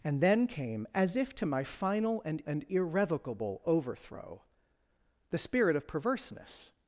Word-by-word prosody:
And 145 -2 -1
then 210 +7 +6
came, 115 - -6
as 190 -2 +3
if 265 +1 0
to - - -3
my 135 -3 0
final 210 +9 0
and 155 0 -3
and 150 0 -3
irrevocable 160 - 0
overthrow, 165 -7 -2 0.9
the 170 - 0
spirit 225 -6 +3
of 145 0 -2
PERVERSENESS. 240 +11 -4
165 Hz, 140 wpm, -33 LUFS, 140-205 Hz, 0.9 s, then